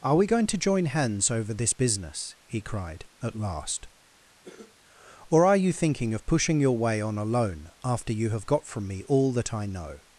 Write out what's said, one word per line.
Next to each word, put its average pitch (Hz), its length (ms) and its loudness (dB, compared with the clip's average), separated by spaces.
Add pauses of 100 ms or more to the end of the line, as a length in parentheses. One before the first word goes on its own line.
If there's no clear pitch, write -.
"Are 135 120 2
we 185 100 6
going 220 220 2
to 208 100 0
join 190 280 2
hands 123 440 0
over 113 240 -2
this 110 200 0
business?" 101 680 -2 (100)
he 110 140 -6
cried, 87 480 -8 (120)
at 117 140 -6
last, 98 540 -6 (1400)
"or 160 180 6
are 202 100 6
you 185 160 4
thinking 135 400 0
of 110 140 -6
pushing 156 340 2
your 131 160 4
way 113 240 0
on 107 180 -2
alone 104 520 -2 (140)
after 123 280 -2
you 110 180 0
have 110 160 -4
got 147 200 0
from 101 220 -8
me 95 160 -8
all 135 300 4
that 120 200 -2
I 104 120 -4
know?" 82 340 -8 (180)